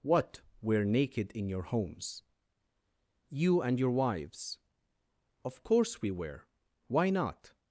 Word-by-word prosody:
"What, - - +2 0.2
were 110 -1 +3
naked 115 -1 +1
in 100 -4 -4
your 95 -1 -4
homes! 110 -4 -4 1.1
you 175 +5 +3
and 125 -4 +1
your 130 0 +3
wives?" 120 - -1 0.9
"Of 125 0 -8
course 230 0 +3
we 105 - -2
were. 85 -6 -8 0.4
Why 160 +9 +3
not? 190 -2 -2
125 Hz, 125 wpm, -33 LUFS, 100-140 Hz, 1.1 s, were